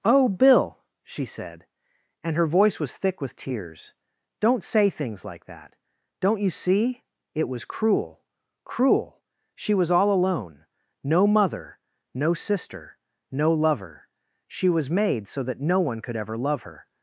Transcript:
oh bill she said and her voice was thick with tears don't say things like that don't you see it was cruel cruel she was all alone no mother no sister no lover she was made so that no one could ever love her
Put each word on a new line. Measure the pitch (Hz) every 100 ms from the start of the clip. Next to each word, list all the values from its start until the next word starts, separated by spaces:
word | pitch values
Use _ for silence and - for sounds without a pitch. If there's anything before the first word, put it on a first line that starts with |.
oh | 202 277 254
bill | 185 269 226 90 - _ _
she | - -
said | 131 - 90 82 - _ _ _ _ _
and | 165
her | 156
voice | 160 170 208 -
was | 147 -
thick | 190 -
with | 135
tears | - 139 120 87 80 - _ _ _ _ _
don't | 220 247
say | - 220 202
things | - 131 101
like | 101 87
that | - 82 76 _ _ _ _ _
don't | 190 208
you | 196
see | - 185 196 240 240 _ _ _
it | 151 131
was | 123
cruel | - - 220 175 82 82 _ _ _ _
cruel | - - 262 160 87 _ _ _ _
she | - -
was | 202 165
all | 175 202
alone | 196 185 165 90 76 _ _ _ _
no | 139 165
mother | 208 214 190 98 78 - _ _ _
no | 127 151
sister | 170 - 202 - 90 78 _ _ _ _
no | 131 156
lover | 160 156 131 90 73 _ _ _ _ _
she | - 185
was | 165 135
made | 180 208 120 101
so | -
that | 127 123
no | 143 185
one | 156 110
could | 113
ever | 110 107 113
love | 135 147
her | 92 78 - _